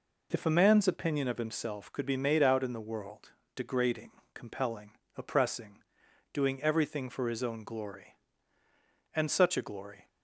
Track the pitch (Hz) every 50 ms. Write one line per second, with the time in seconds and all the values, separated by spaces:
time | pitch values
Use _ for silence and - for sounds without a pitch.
0 | _ _ _ _ _ _ - - - 160 156 170 185 208 214 214 202 185 - -
1 | - 165 156 147 139 127 117 120 117 113 - - - 113 104 104 - - - -
2 | 135 131 135 131 135 143 151 160 147 131 127 113 127 123 123 113 107 110 113 110
3 | 98 101 104 - - - _ _ _ _ _ - - - 131 127 123 123 117 117
4 | - - _ - _ _ _ - - 113 - - 135 120 113 104 104 104 - _
5 | _ _ _ - - - - 143 131 117 - - 110 104 101 _ _ _ _ _
6 | _ _ _ _ _ _ - 147 139 135 135 135 139 156 151 160 151 - - 147
7 | 131 123 - - 127 117 117 110 123 120 113 110 107 - 117 110 107 101 95 98
8 | 101 - _ _ _ _ _ _ _ _ _ _ _ _ _ _ _ _ _ _
9 | _ _ _ 160 156 151 - - 185 175 - 135 120 - 104 98 98 101 104 -
10 | - _ _ _